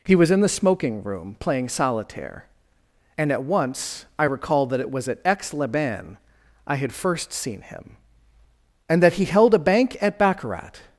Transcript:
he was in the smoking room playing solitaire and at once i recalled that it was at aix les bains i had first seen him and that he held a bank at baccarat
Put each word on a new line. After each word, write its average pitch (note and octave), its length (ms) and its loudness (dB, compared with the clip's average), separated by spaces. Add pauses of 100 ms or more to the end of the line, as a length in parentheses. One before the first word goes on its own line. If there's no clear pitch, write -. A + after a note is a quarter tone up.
he F#3+ 100 6
was E3+ 160 6
in F#3+ 100 6
the G3+ 80 4
smoking D3+ 540 0
room G2 360 -8
playing B2+ 300 -4
solitaire - 800 -6 (680)
and D3+ 140 -2
at C3 120 0
once C#3 640 -4 (140)
i D3+ 60 2
recalled C#3 480 0
that C3 100 -2
it B2+ 100 -6
was C3 160 -4
at A#2+ 180 -4
aix G3 280 -2
les D3 140 -2
bains A2 500 -4 (500)
i C#3+ 80 -2
had C3+ 180 -4
first - 380 -4
seen G#2 300 -8
him - 360 -18 (920)
and E3+ 120 4
that E3+ 120 6
he F#3+ 120 0
held G#3 280 6
a G#3 60 4
bank G#3 420 2
at G3+ 180 -2
baccarat F#3 600 -2 (180)